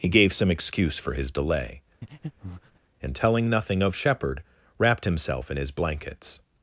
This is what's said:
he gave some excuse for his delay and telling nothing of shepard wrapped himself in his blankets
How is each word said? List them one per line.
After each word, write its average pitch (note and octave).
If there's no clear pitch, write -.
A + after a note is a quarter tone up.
he F#2
gave G2
some G2
excuse E2+
for -
his B1+
delay C#2+
and C2+
telling A#2
nothing G#2
of F#2+
shepard D#2+
wrapped -
himself D2+
in C#2+
his C#2
blankets -